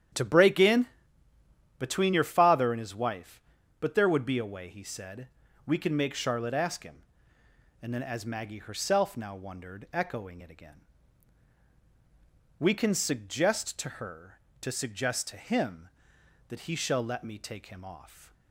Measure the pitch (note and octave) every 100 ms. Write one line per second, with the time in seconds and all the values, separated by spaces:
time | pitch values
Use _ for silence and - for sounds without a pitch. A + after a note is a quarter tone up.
0 | _ - A2 D#3 G3 G3 F#3+ A#3+ B3 _
1 | _ _ _ _ _ _ _ _ C3 -
2 | F#3+ F#3 D3 - F3 D#3 B2 A#2 A2 G2+
3 | A#2+ F#2+ - - _ _ _ _ D#3 G#3+
4 | G3+ D3+ B2+ B2+ G#2+ G2 F2+ G2 G2 -
5 | F#2+ G#2 B2+ _ _ _ - D#3+ F3+ D3
6 | C#3 - C3+ A#2+ A#2 C3+ E3+ - E2+ C#2+
7 | _ _ _ _ _ _ _ _ A2+ A#2+
8 | C3 A#2 A2 A2 A2 G#2+ - G#2 - G3
9 | G3 - G#2 G2 F#2+ F#2 F2+ G2 - E3+
10 | F3 A#2+ F#2+ F2 E2+ E2+ D#2+ D2+ _ _
11 | _ _ _ _ _ _ _ _ _ _
12 | _ _ _ _ _ _ D#3+ G#3+ G#3+ F#3
13 | - B2+ G2 B2 F3+ G#3+ - - C3 -
14 | G2+ D#2+ F2+ - _ _ C3 - B2 G2
15 | B2+ A#2+ - - - A#3+ C3 E2 E2 _
16 | _ _ _ _ _ A#2 - E3 - C3+
17 | A#2 B2 A2+ G#2 - G#2+ - F#2+ F#2+ D#2+
18 | - - - _ _